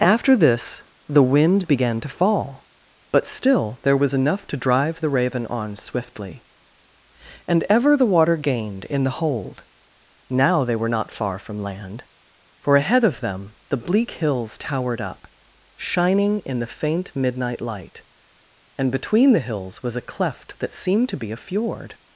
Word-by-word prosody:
After 230 +8 +6
this 130 - +2 0.3
the 145 -1 +6
wind 155 +8 +4
began 125 -6 +1
to 145 - -7
fall, 155 -5 -1 0.5
but - - +4
still 250 - +1
there 140 +1 +4
was 140 0 +1
enough 145 +9 0
to 140 - -4
drive 135 +5 +1
the 155 -2 -1
Raven 125 -2 0
on 110 -3 -6
swiftly. 105 -4 -8 1.0
And 170 -1 +2
ever 245 +8 +6
the 255 -7 +3
water 170 -1 +5
gained 115 -10 -3
in 140 -2 -1
the 130 0 -1
hold. 145 - -3 0.7
Now 135 +4 +3
they 120 -1 0
were 115 0 -2
not 110 -2 -2
far 100 -4 -4
from 105 +1 -9
land, 100 +2 -9 0.6
for 140 0 +4
ahead 235 - +3
of 210 -8 +2
them 100 +2 -6 0.2
the 140 - 0
bleak 205 - 0
hills 130 -9 -2
towered 125 -4 -3
up, - - -9 0.5
shining 200 +4 +1
in 130 -2 -4
the 120 -1 -5
faint 165 +5 -3
midnight 125 -3 -2
light, 110 -6 -8 0.8
and 130 -1 +1
between 225 - +4
the 150 - +1
hills 95 -4 -7
was 120 -1 -4
a 125 - -3
cleft - - -6
that - - -5
seemed 215 +7 +1
to - - -4
be 110 -6 -7
a 110 - -6
fjord. 205 - -5
135 Hz, 165 wpm, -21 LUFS, 120-175 Hz, 1.0 s, After